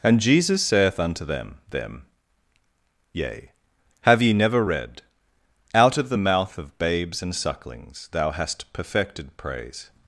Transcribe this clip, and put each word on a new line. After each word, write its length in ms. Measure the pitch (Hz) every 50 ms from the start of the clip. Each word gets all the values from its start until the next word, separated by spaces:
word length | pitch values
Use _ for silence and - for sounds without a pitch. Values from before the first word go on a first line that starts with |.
| -
And 160 | 113 117 113
Jesus 440 | 110 120 143 170 170 190 95 98 -
saith 360 | - 110 101 98 95 - -
unto 260 | 85 85 82 - 80
them 320 | 73 76 64 55 50 - - _ -
them, 340 | - 67 57 52 55 62 - _ _ _ _ _ _ _ _ _ _ _ _ _ _ _ _ _ _ _ _ _
Yea; 400 | _ - 73 62 55 - - _ _ _ _ _ _ _ _ _ _ _
have 200 | - 120 117 113
ye 100 | 120 117
never 320 | 107 104 107 110 120 120
read, 400 | 110 95 80 71 58 60 - - _ _ _ _ _ _ _ _ _ _ _ _ _ _ -
Out 220 | 113 120 131 131
of 140 | 147 135 127
the 80 | 127
mouth 420 | 104 98 95 95 95 95 - - -
of 200 | 76 71 _ _
babes 440 | 85 85 85 85 87 85 82 -
and 120 | 95 90 87
sucklings 760 | - - 78 69 - - - 60 60 - - - - - -
thou 220 | - 82 76 78
hast 400 | 76 82 82 - - - - _
perfected 640 | - - - - - 107 95 - - - 71 69 _
praise? 540 | - - 71 65 62 58 60 - - - - _ _ _